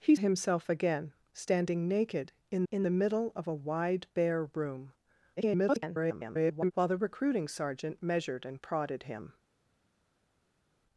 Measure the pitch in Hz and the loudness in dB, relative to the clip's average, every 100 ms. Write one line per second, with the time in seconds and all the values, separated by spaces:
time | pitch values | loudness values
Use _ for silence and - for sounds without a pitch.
0 | - 302 202 185 - 175 - 165 175 151 | 6 6 6 2 2 0 0 0 2 0
1 | 156 _ _ - - 180 175 170 170 202 | -4 _ _ -12 0 2 2 0 2 2
2 | 226 165 135 _ _ 190 180 202 185 180 | 0 -2 -6 _ _ -2 0 0 2 2
3 | 208 214 226 - 165 156 143 160 175 185 | 2 0 -2 -6 -6 -6 -4 -2 0 -2
4 | - - 170 165 151 156 147 131 135 _ | -2 0 2 2 -2 -4 -4 -6 -12 _
5 | _ _ _ - 214 180 196 294 - 165 | _ _ _ -2 2 4 4 2 0 0
6 | 165 - 110 160 160 156 185 185 175 185 | 0 -2 -4 0 0 2 0 2 0 0
7 | 208 - 277 233 151 - 147 135 156 - | -2 -2 0 0 -2 -4 -4 -4 -8 -4
8 | 170 170 160 127 131 135 - 160 143 131 | -2 -2 -2 -6 -8 -12 -4 -4 -2 -6
9 | 131 107 76 - _ _ _ _ _ _ | -8 -12 -12 -18 _ _ _ _ _ _
10 | _ _ _ _ _ _ _ _ _ | _ _ _ _ _ _ _ _ _